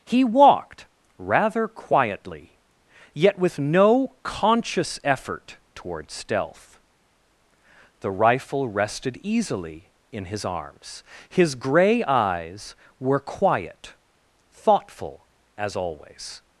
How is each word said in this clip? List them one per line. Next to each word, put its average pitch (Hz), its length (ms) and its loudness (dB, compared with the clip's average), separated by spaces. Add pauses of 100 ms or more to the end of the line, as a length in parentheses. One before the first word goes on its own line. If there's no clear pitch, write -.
He 254 180 2
walked 240 640 4 (300)
rather 190 500 0
quietly, 95 920 -2 (540)
yet 180 240 2
with 180 220 -2
no 196 640 2
conscious - 800 -2
effort - 540 -4 (180)
toward 82 360 -12
stealth. - 680 -6 (1200)
The 101 120 -4
rifle 123 560 0
rested 107 540 -4
easily 110 680 -6 (200)
in 101 140 -10
his 101 180 -8
arms, 82 600 -10 (260)
his 165 260 2
gray 175 480 2
eyes 98 720 -2 (240)
were 135 200 2
quiet - 760 -2 (580)
thoughtful - 760 -2 (320)
as 104 180 -6
always. 85 680 -10 (180)